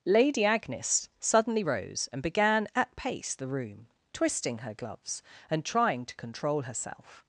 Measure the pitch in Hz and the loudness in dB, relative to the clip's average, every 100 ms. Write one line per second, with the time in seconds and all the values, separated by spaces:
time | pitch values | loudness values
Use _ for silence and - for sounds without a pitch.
0 | - 214 285 277 208 220 - 120 - - | 6 6 6 4 2 2 -2 -8 -2 -2
1 | - _ - 220 226 220 170 113 95 98 | -2 _ 4 4 4 0 0 -2 -2 -6
2 | - 135 165 208 208 214 208 - - - | -6 -4 -2 2 4 4 0 -2 -2 -4
3 | 262 202 - - 131 135 117 101 117 _ | -6 -6 -8 -8 -4 -4 -6 -10 -20 _
4 | _ - 320 - 143 117 123 107 113 92 | _ -2 0 0 -4 -4 -8 -8 -10 -10
5 | - - - - - 156 - 233 233 123 | -10 -10 -12 -20 -4 -2 0 2 2 0
6 | 123 - 117 113 151 147 123 117 - - | -6 -10 -12 -4 0 0 -2 -6 -8 -10
7 | - - | -18 -20